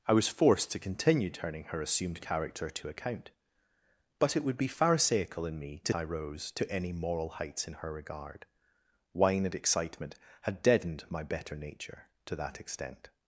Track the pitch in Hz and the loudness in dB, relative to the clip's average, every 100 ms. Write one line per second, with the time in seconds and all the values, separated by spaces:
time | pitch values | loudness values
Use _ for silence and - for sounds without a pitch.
0 | - 110 - - 156 98 - - 95 92 | 6 4 4 6 6 6 2 -4 -6 2
1 | - 160 92 - 85 78 76 82 76 - | 4 4 0 -2 -6 -6 -6 -4 0 0
2 | 90 82 - 82 76 - 80 - 78 - | 0 -6 -4 -2 -2 -4 -8 -6 -10 -8
3 | 123 120 - _ _ _ _ _ _ _ | -6 -6 -10 _ _ _ _ _ _ _
4 | _ _ 143 165 143 127 131 - 165 165 | _ _ 2 2 0 -2 -4 2 4 6
5 | - 110 87 - 82 78 71 73 - 85 | 4 4 0 -4 -4 -4 -8 -6 -2 -2
6 | 80 82 76 76 - - - 98 90 87 | -2 -4 -6 -8 -10 -6 -4 -2 -4 -4
7 | 82 82 80 - 78 - - 80 80 78 | -2 -2 -4 -6 -8 -6 -8 -8 -8 -8
8 | 73 78 71 - - _ _ _ _ _ | -10 -10 -10 -14 -20 _ _ _ _ _
9 | _ - 95 98 95 - - 85 82 - | _ 6 6 6 0 0 0 2 0 -6
10 | 76 - - - - 95 123 120 87 78 | -10 -12 -20 -8 -6 2 6 6 2 -8
11 | - 82 76 80 - 76 73 - - - | -6 -8 -4 -6 -6 -10 -10 -10 -14 -14
12 | - _ - 78 71 - - - 67 - | -20 _ -8 -6 -6 -8 -12 -8 -8 -10
13 | - _ | -20 _